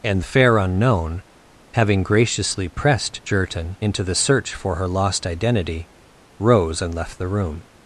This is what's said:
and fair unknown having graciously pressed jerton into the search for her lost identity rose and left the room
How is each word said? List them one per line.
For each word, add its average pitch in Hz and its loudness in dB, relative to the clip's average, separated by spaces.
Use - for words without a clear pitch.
and 98 0
fair 123 4
unknown 92 0
having 104 4
graciously 104 0
pressed - -2
jerton 90 -2
into 104 -2
the 90 -2
search - 0
for 92 -4
her 92 -2
lost 95 -2
identity 87 -2
rose 95 4
and 87 -4
left 82 -8
the 90 -6
room 90 -4